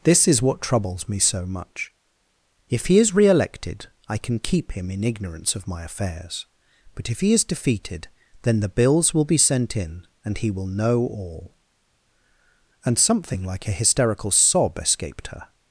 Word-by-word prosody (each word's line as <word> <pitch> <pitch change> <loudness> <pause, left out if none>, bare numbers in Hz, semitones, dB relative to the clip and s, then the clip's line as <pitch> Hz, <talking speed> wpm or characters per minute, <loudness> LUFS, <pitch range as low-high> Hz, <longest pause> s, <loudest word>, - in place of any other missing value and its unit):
This 170 +1 +6
is 150 -10 +5
what 135 +1 -1
troubles 95 -7 -3
me 100 -2 -6
so 95 -1 +3
much. 90 -1 -10 0.8
If 120 -1 -3
he 185 - +5
is 220 -2 +5
re 205 +1 +6
elected, 185 -7 -1 0.2
I 105 - -5
can 120 +1 -5
keep 170 - -3
him 90 -2 -10
in 95 +2 -7
ignorance 100 -9 -3
of 100 -4 -12
my 85 -3 -10
affairs; 85 0 -9 0.5
but - - -10
if 115 - -6
he 205 +4 +3
is 230 - +5
defeated, 135 - -5 0.3
then 115 -3 0
the 105 - -3
bills 135 - +3
will 155 -2 +1
be 165 +1 +1
sent 125 -4 +3
in, 85 -3 -9 0.2
and 105 -2 -6
he 115 - -3
will 95 -2 -7
know 110 +5 -1
all;" 95 -9 -9 1.3
and 120 -2 -1
something 205 - +2
like 95 +2 -10
a - - -3
hysterical 110 0 +1
sob - - +5
escaped - - -2
her. - - -18
110 Hz, 175 wpm, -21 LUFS, 95-135 Hz, 1.3 s, This